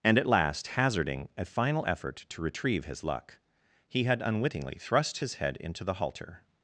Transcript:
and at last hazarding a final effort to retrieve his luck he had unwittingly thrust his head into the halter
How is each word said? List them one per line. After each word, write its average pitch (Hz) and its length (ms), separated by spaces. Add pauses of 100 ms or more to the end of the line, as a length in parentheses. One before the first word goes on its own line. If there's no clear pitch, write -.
and 113 140
at - 100
last 85 400
hazarding 82 720
a 107 80
final 143 400
effort 73 440
to - 120
retrieve 80 440
his 71 180
luck 71 360 (480)
he 127 180
had 123 160
unwittingly 110 580
thrust - 400
his - 180
head 69 240
into 85 260
the 92 100
halter - 500 (180)